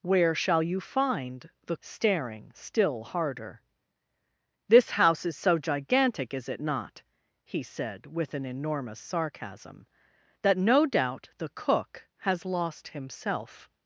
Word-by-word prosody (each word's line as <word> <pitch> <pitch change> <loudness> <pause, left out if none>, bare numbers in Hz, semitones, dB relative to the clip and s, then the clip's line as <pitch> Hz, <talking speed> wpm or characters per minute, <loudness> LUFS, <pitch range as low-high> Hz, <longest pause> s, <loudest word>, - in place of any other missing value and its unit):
"Where 180 -3 +4
shall 165 0 +2
you 175 +3 -2
find 165 - -2 0.2
the 170 - -3
staring 135 - -2
still 150 - 0
harder. 135 -9 -5 1.1
"This 235 +3 +9
house 165 +1 +4
is 165 -4 -2
so 175 -1 +3
gigantic 150 - +1
is 130 -2 -6
it - - -5
not," 145 -7 -4 0.4
he - - -5
said - - -8
with 160 -3 -5
an 135 -2 -4
enormous 130 -3 -5
sarcasm, 165 -4 -7 0.6
"that 195 -2 +4
no 250 +11 +6
doubt 275 - -1
the - - -5
cook - - -2
has 190 -2 -1
lost 175 -3 -3
himself. 135 -4 -7
165 Hz, 130 wpm, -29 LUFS, 135-185 Hz, 1.1 s, This